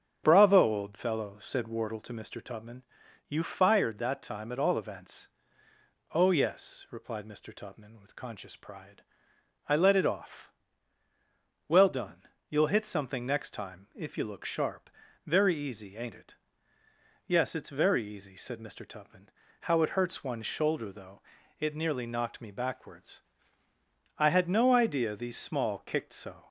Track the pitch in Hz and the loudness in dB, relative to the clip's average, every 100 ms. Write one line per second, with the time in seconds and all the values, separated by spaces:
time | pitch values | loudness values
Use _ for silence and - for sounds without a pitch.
0 | _ _ 156 180 202 190 120 104 101 101 | _ _ 8 10 10 8 8 2 -2 -4
1 | 120 113 104 104 - 131 113 113 113 110 | -2 -2 -4 -10 -4 -2 0 -2 -2 -4
2 | - 117 110 117 - 113 113 123 _ _ | -6 -8 -8 -10 -8 -10 -10 -16 _ _
3 | - _ _ 151 165 - 190 214 123 104 | -20 _ _ -4 -4 4 4 6 2 0
4 | 120 139 - 107 113 123 160 131 104 95 | -4 -4 -6 -8 -6 0 2 0 -2 -12
5 | 92 - - _ _ _ _ _ _ _ | -12 -14 -16 _ _ _ _ _ _ _
6 | _ 160 185 165 113 - - - - 113 | _ 2 4 4 2 -2 -12 -12 -12 -14
7 | - 110 104 101 - - 101 101 107 110 | -8 -8 -8 -14 -14 -12 -14 -14 -20 -20
8 | 101 - 123 107 104 - - 98 98 98 | -20 -12 -10 -10 -12 -12 -12 -14 -16 -20
9 | _ _ _ _ _ _ - 151 190 196 | _ _ _ _ _ _ 0 4 6 6
10 | 147 95 - - - _ _ _ _ _ | 2 0 -8 -20 -20 _ _ _ _ _
11 | _ _ _ _ _ _ _ 170 196 135 | _ _ _ _ _ _ _ 6 6 4
12 | 101 - - _ _ 151 143 202 - 160 | -6 -12 -20 _ _ 2 2 2 0 -4
13 | 131 127 123 143 - - 98 92 98 247 | -2 -6 -2 -4 -4 -8 -10 -12 -20 -12
14 | 151 - 113 98 - - 135 92 - - | -10 -6 -6 -6 -8 -2 -4 -4 -20 -20
15 | - _ - 175 202 156 143 107 101 101 | -20 _ 0 2 2 0 -4 -6 -10 -8
16 | 120 - - - _ _ _ _ _ _ | -8 -10 -20 -20 _ _ _ _ _ _
17 | _ _ - 175 135 160 - 139 180 156 | _ _ 0 0 2 -4 -6 0 2 2
18 | 104 104 95 95 - 113 107 - 110 107 | -2 -10 -12 -12 -8 -8 -8 -12 -12 -14
19 | 98 98 98 _ _ _ - 170 160 - | -16 -20 -20 _ _ _ 0 2 2 2
20 | 180 - 135 113 110 - 156 160 107 95 | 0 -2 -6 -4 -4 0 0 0 -6 -10
21 | 95 101 _ - _ _ 156 147 165 131 | -16 -20 _ -20 _ _ -6 -2 -2 -2
22 | 120 120 120 - 110 98 127 - - 90 | -2 -2 -2 -6 -12 -4 -4 -4 -14 -16
23 | - - _ _ _ _ _ _ _ _ | -16 -16 _ _ _ _ _ _ _ _
24 | _ - 151 180 160 196 254 247 226 143 | _ 0 2 2 2 2 4 4 2 0
25 | 113 104 120 113 - 147 117 101 - 147 | -2 -2 -6 -6 -4 -2 -2 -2 -4 -4
26 | - - 104 87 - | -4 -12 -12 -14 -20